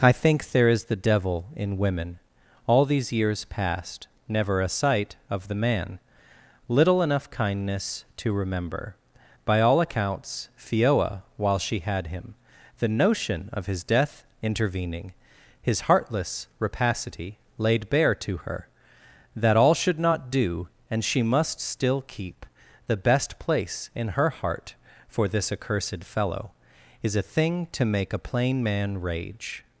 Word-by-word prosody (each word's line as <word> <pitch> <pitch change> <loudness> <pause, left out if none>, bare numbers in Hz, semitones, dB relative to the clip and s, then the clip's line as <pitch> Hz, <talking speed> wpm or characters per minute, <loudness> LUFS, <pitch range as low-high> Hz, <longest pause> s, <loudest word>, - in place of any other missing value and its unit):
I 125 - +11
think 155 +1 +2
there 120 -2 +6
is 115 -1 +3
the 115 - -1
devil 95 -4 +1
in 100 -3 -4
women: 90 -3 -2 0.5
all 130 +5 +6
these 140 -4 0
years 105 -3 0
passed, 90 -2 -5 0.2
never 105 -3 +1
a 95 -1 0
sight 130 -4 +1
of 100 -1 -5
the 105 - -4
man, 105 -4 -1 0.7
little 170 +9 +6
enough 145 -4 0
kindness 100 -3 -3
to 110 - -2
remember 95 -4 -4 0.5
(by 110 0 +4
all 115 +8 +7
accounts) 100 - -2
fioa 115 -4 +2 0.2
while 100 -2 +2
she 105 +3 -2
had 95 -1 -3
him, 85 +2 -10 0.5
the 115 - +2
notion 110 - +1
of 100 -4 -6
his 95 -3 -3
death 130 +8 +1 0.2
intervening, 95 -5 -3 0.5
his - - +1
heartless - - +1
rapacity 110 -5 -2 0.2
laid 110 -1 +2
bare - - +5
to - - -5
her; - - -8 0.7
that 110 -1 +4
all 140 +8 +8
should 180 -3 +1
not 165 -6 +1
do, 90 -10 0 0.2
and 110 0 -1
she 130 - +2
must 130 +8 +1
still 130 +1 0
keep 100 -8 -12 0.4
the 115 - +1
best 120 +8 +2
place - - -2
in 110 -6 -5
her - - +4
heart - - -5 0.3
for - - 0
this - - -1
accursed - - -3
fellow, - - -3 0.5
is 110 -2 -1
a 105 - +3
thing 165 - 0
to 130 - 0
make 100 -3 -1
a - - -4
plain 125 +1 0
man 100 -2 -1
rage. 85 -2 -6
110 Hz, 145 wpm, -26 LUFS, 95-125 Hz, 0.7 s, I